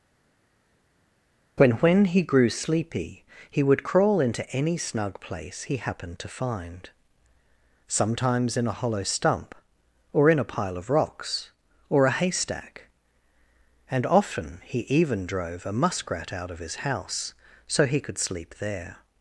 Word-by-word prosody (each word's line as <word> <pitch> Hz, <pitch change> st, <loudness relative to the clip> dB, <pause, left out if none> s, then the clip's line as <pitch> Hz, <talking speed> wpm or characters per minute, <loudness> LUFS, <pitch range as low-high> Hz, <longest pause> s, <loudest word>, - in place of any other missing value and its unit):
When 135 Hz, -4 st, +9 dB
when 170 Hz, -, +6 dB
he 190 Hz, 0 st, +3 dB
grew 130 Hz, -6 st, +5 dB
sleepy 160 Hz, +6 st, -3 dB, 0.3 s
he 145 Hz, -, +1 dB
would 140 Hz, 0 st, +5 dB
crawl 200 Hz, +2 st, +4 dB
into 120 Hz, -4 st, -1 dB
any 155 Hz, +6 st, 0 dB
snug 105 Hz, -, -4 dB
place -, -, -10 dB
he -, -, -3 dB
happened 90 Hz, -1 st, -7 dB
to 105 Hz, -, -10 dB
find 95 Hz, -7 st, -7 dB, 1.0 s
sometimes 125 Hz, +1 st, +1 dB
in 120 Hz, -, +1 dB
a 105 Hz, -4 st, -3 dB
hollow 110 Hz, -5 st, -2 dB
stump, -, -, 0 dB, 0.6 s
or 150 Hz, +2 st, +7 dB
in 160 Hz, -, +5 dB
a 125 Hz, -, -3 dB
pile 95 Hz, -3 st, -4 dB
of 90 Hz, -, -9 dB
rocks, -, -, -1 dB, 0.4 s
or 135 Hz, -2 st, +5 dB
a 130 Hz, -, +4 dB
haystack. 180 Hz, 0 st, -2 dB, 1.0 s
And 130 Hz, -2 st, 0 dB
often 175 Hz, -, +2 dB
he 125 Hz, -, -4 dB
even 130 Hz, -, +1 dB
drove 90 Hz, -2 st, -6 dB
a -, -, -5 dB
muskrat -, -, -2 dB
out 90 Hz, 0 st, -7 dB
of 85 Hz, -, -12 dB
his 80 Hz, -1 st, -7 dB
house, -, -, -4 dB, 0.3 s
so -, -, +4 dB
he -, -, 0 dB
could -, -, -10 dB
sleep 85 Hz, -2 st, -4 dB
there. 100 Hz, -4 st, -7 dB
120 Hz, 145 wpm, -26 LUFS, 95-150 Hz, 1.0 s, When